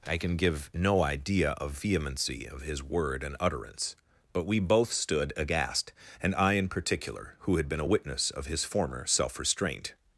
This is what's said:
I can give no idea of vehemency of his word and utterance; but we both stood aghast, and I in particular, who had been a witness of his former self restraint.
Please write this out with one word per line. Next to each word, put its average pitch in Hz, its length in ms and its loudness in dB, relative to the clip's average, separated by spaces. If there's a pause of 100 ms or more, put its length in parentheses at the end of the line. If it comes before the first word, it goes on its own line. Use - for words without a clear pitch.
I 82 120 -2
can 85 180 -2
give 80 380 0
no 92 300 4
idea 73 480 2
of 71 280 -6
vehemency 69 680 -2
of 67 160 -12
his 73 180 -4
word 69 420 -2
and 73 160 -8
utterance; - 560 -2 (380)
but 87 120 0
we 107 140 2
both 107 320 6
stood 73 460 0
aghast, 78 560 -2 (280)
and 95 140 2
I 98 180 6
in 98 160 2
particular, 76 720 -4
who 92 160 4
had 76 120 0
been 76 100 -2
a 76 60 0
witness 76 480 0
of - 160 -8
his 80 160 -2
former 65 420 -2
self - 340 0
restraint. - 560 -2 (240)